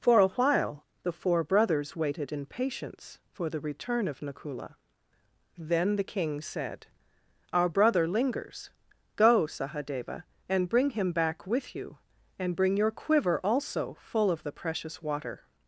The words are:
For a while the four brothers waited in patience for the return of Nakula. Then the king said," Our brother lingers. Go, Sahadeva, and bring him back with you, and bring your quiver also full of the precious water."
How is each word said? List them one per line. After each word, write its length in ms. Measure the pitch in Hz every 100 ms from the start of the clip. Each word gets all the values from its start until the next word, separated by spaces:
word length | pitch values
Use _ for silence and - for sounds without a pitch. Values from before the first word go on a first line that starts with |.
For 180 | - 202
a 100 | 190
while 580 | - 262 226 110 143 _ _
the 100 | 180
four 320 | - 180 170
brothers 500 | 156 196 214 151 143
waited 380 | 170 151 143 143
in 160 | 147 143
patience 720 | - 262 - 131 - - - _
for 180 | - 165
the 80 | 151
return 480 | 156 147 - 240 190
of 140 | 139
Nakula. 560 | 143 135 151 123 - - _ _ _ _ _ _ _ -
Then 400 | 156 170 190 208
the 80 |
king 360 | 196 202 160 147
said," 460 | - 165 131 - - _ _ _ _ _ _
Our 160 | 180 175
brother 380 | 190 220 190 165
lingers. 640 | 202 269 175 - - - _ _ _ _ -
Go, 300 | 220 233 156
Sahadeva, 760 | - 139 147 147 135 - - - _ -
and 200 | 190 180
bring 220 | 240 277
him 200 | 214 185
back 380 | 170 160 165 185
with 260 | 247 -
you, 240 | 147 123 - _ _ _ -
and 160 | 180
bring 220 | 175 190 196
your 160 | 214
quiver 480 | 220 - 311 185 160
also 520 | 190 254 - 170 127
full 360 | 151 - 226 208
of 140 | 165
the 80 | 147
precious 500 | - 170 156 156 -
water." 460 | 151 147 127 110 _ _